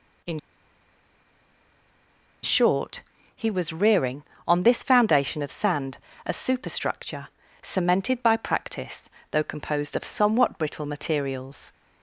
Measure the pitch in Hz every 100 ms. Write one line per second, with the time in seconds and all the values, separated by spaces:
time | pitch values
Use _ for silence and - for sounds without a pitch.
0 | _ _ - 156 _ _ _ _ _ _
1 | _ _ _ _ _ _ _ _ _ _
2 | _ _ _ _ - - 233 139 - -
3 | _ _ _ _ 226 185 160 160 214 202
4 | 131 113 _ - - 175 190 240 - 254
5 | 220 147 139 151 143 - 202 156 135 135
6 | _ - - - - 254 170 - 131 -
7 | - 143 143 _ _ _ - 190 175 185
8 | 190 254 233 226 - 160 - - 127 -
9 | - - _ 151 151 156 - 147 147 -
10 | - - 214 226 254 - 156 - 147 147
11 | - 151 139 131 131 - - _ _ _